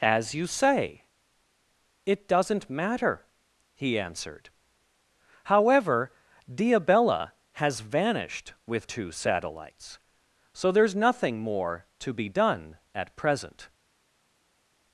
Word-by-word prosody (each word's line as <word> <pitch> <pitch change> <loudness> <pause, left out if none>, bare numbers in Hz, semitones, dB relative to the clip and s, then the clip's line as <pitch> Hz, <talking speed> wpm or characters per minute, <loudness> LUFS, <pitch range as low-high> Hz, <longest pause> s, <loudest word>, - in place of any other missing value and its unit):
"As 110 0 +3
you 165 +4 -3
say, 270 - +1 1.0
it 200 +1 -1
doesn't 190 +1 +1
matter," 205 - -2 0.5
he 125 -5 -1
answered. 85 -5 -9 1.0
"However, 205 - +5 0.4
Diabella 220 - +4 0.2
has 145 -7 -1
vanished 150 - -2
with - - -4
two - - -8
satellites, - - -5 0.6
so 185 0 +1
there's 215 0 +5
nothing 230 - +2
more 95 -5 -4
to 130 - -7
be 110 -3 -5
done 80 -4 0 0.2
at - - -7
present." - - -3
170 Hz, 95 wpm, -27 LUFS, -, 1.0 s, However